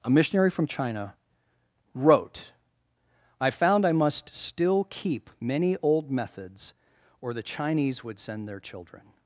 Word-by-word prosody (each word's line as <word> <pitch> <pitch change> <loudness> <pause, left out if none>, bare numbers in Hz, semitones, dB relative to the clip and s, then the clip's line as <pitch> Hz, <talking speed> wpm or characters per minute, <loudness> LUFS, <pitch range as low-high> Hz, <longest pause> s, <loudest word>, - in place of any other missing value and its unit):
A 120 - -6
missionary 165 +7 +5
from 175 -3 -1
China 115 -8 -6 0.8
wrote, - - +3 0.9
"I 130 0 +2
found 195 +6 +4
I 175 - +4
must 150 -2 +1
still 190 +3 0
keep 190 -2 -6
many 155 +11 0
old 150 -1 +2
methods 100 -7 -7 0.5
or 120 -2 -6
the 115 -2 -7
Chinese 145 -3 -2
would 110 -4 -11
send 110 0 -9
their 100 -1 -11
children. 90 -3 -17
140 Hz, 135 wpm, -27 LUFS, 115-165 Hz, 0.9 s, missionary